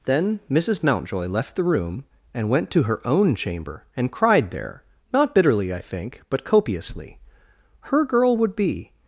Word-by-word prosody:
Then 180 +11 +1
Missus 165 +9 +1
Mountjoy 100 - 0
left 105 +5 -4
the 185 - 0
room 130 - -1 0.3
and 110 -4 -3
went 135 +6 +1
to 170 -5 +4
her 110 -2 -3
own 160 - +3
chamber 80 -5 -7
and 125 0 -2
cried 225 - +3
there, - - -10 0.3
not 280 -4 +3
bitterly, 105 - +4
I 90 - -7
think, 95 +9 -10
but 135 - -3
copiously. 215 -1 0 0.6
Her 300 +3 +2
girl 245 -2 +3
would 225 -3 0
be 205 -6 -3
145 Hz, 165 wpm, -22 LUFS, -, 0.6 s, to